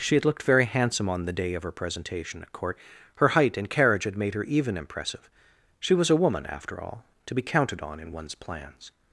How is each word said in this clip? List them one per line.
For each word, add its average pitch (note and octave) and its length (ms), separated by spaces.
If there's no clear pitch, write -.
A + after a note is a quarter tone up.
She - 140
had C#3+ 100
looked D3+ 160
very C3 240
handsome A#2 440
on F2+ 160
the F2+ 80
day F2+ 200
of F2 80
her F2 100
presentation F2 720
at - 100
Court. F2+ 240
Her C#3+ 100
height C#3+ 280
and G2+ 140
carriage A#2 360
had G2 120
made G#2 160
her G#2 120
even C#3+ 300
impressive. - 540
She - 140
was F3 160
a E3 60
woman, A2+ 320
after - 340
all, F2+ 240
to B2 80
be B2+ 80
counted C3+ 400
on D2+ 160
in D#2+ 160
one's D#2 220
plans. - 580